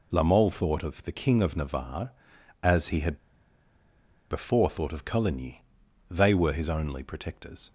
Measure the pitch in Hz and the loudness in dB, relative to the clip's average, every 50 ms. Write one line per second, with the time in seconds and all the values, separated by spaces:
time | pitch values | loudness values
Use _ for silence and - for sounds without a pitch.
0 | _ _ - 82 80 82 90 107 110 95 - - 98 80 76 73 - 78 - - | _ _ 0 2 4 6 6 6 4 4 2 0 0 0 0 -2 -4 -8 -8 -8
1 | - - - - - 135 123 113 98 80 - 82 71 69 - 67 64 64 65 82 | -12 -10 -10 -4 0 2 2 4 2 0 0 -4 -4 -4 -4 -6 -6 -6 -8 -8
2 | 117 131 _ _ _ _ - - - - _ _ - 90 87 85 - - - 82 | -8 -8 _ _ _ _ -20 -20 -20 -20 _ _ 2 4 4 4 2 0 -2 0
3 | 73 85 73 - _ _ _ _ _ _ _ _ _ _ _ _ _ _ _ _ | 0 -2 -4 -6 _ _ _ _ _ _ _ _ _ _ _ _ _ _ _ _
4 | _ _ _ _ _ _ - - - - 120 120 101 78 - - 80 71 78 76 | _ _ _ _ _ _ -8 -8 -4 0 4 4 4 2 2 -2 -4 -4 -4 -8
5 | - - - 117 110 98 71 65 64 64 - - _ _ _ _ _ _ _ _ | -8 -2 -2 0 0 0 -2 -2 -8 -10 -12 -16 _ _ _ _ _ _ _ _
6 | _ _ 90 85 98 104 101 90 85 78 71 78 80 80 80 78 78 73 67 67 | _ _ 2 4 4 6 6 4 4 2 2 0 -2 -2 -2 -2 -2 -4 -4 -8
7 | 67 - - 76 - 87 - _ - - - - - - | -8 -10 -12 -8 -8 -10 -10 _ -16 -16 -14 -14 -14 -14